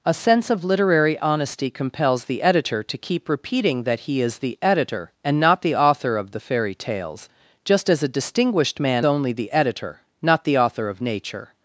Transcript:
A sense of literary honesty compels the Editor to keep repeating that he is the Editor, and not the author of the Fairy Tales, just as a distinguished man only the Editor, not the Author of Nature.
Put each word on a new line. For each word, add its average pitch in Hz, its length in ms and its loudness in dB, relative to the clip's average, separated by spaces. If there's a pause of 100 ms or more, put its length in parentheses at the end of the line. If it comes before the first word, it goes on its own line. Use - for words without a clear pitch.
A 165 120 2
sense 233 340 2
of 208 140 0
literary 180 560 2
honesty 151 500 -2
compels 131 560 0
the 127 160 -4
Editor 156 400 2
to - 160 -10
keep - 320 -6
repeating 151 540 -2
that 117 180 -2
he 139 180 -4
is 120 200 -2
the 123 200 -6
Editor, 139 520 -2 (120)
and 147 160 0
not 165 220 4
the 156 140 0
author 135 420 2
of 101 140 -6
the 104 80 -10
Fairy 113 340 -2
Tales, 92 560 -8 (340)
just 196 240 2
as 165 140 4
a 147 60 0
distinguished 165 760 -2
man 131 260 0
only 143 260 2
the 113 220 -4
Editor, 120 480 -2 (200)
not 160 220 2
the 139 140 2
Author 117 320 0
of 92 100 -10
Nature. 107 540 -6 (100)